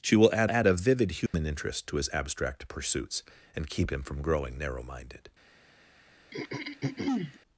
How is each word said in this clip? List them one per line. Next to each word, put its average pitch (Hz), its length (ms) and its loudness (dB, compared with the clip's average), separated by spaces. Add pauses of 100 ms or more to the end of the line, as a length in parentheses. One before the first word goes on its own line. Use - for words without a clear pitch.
She - 140 4
will 110 180 8
add 110 180 2
add 117 180 4
a 95 80 8
vivid 107 380 4
human 80 340 0
interest - 420 -4
to 73 80 -4
his 71 140 0
abstract 69 580 -4
pursuits - 540 -6 (320)
and 76 140 -6
keep - 240 0
him 69 100 -4
from 71 200 -6
growing 71 380 -2
narrow 64 260 -6
minded. 62 460 -14 (2250)